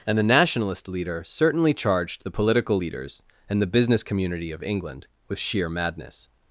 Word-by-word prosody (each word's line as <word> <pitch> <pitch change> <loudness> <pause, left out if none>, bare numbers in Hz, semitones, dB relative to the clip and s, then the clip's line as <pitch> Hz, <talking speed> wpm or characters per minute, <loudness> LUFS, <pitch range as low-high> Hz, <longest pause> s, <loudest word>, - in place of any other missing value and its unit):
And 110 0 +2
the 110 - +3
"Nationalist" 115 - +3
leader 90 -2 -5
certainly 160 -1 +3
charged 95 -10 -1
the - - -7
political 110 0 +2
leaders 80 -7 -6 0.3
and 105 +1 0
the 105 - +2
business 120 +2 +3
community 90 -4 -4
of 80 - -11
England 100 -3 -6 0.2
with - - -5
sheer 90 -4 -1
madness. 85 -7 -6
100 Hz, 165 wpm, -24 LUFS, 85-115 Hz, 0.3 s, the